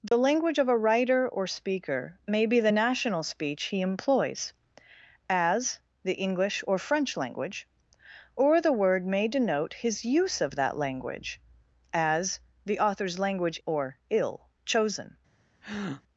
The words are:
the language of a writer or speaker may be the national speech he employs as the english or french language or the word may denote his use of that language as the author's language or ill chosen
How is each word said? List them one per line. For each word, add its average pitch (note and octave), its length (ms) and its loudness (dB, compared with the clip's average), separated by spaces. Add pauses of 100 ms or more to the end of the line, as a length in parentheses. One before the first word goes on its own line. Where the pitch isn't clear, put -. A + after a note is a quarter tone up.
the A#3 140 2
language D4+ 400 2
of C4+ 100 4
a B3 100 4
writer A#3+ 520 2
or F#3+ 160 -2
speaker E3+ 800 -4
may G#3+ 220 2
be A#3+ 120 4
the G#3+ 120 4
national G#3+ 560 2
speech D3 400 -6
he G3 160 -2
employs F#3+ 720 0 (760)
as F#3 520 0 (240)
the F#3 80 0
english F#3+ 520 -2
or F#3+ 140 2
french D4 380 -2
language C#3 500 -6 (720)
or D4+ 240 6
the E4 100 2
word F#3 340 2
may G3 220 0
denote G#3 460 0
his A3+ 320 -4
use D#4+ 360 0
of C#3+ 140 -2
that C3+ 220 0
language C3 640 -6 (520)
as E3 460 0 (260)
the G3+ 140 -2
author's F#3+ 400 -2
language F#3+ 460 -2
or C#3+ 320 -4 (120)
ill F3 380 -2 (160)
chosen - 540 -2 (1000)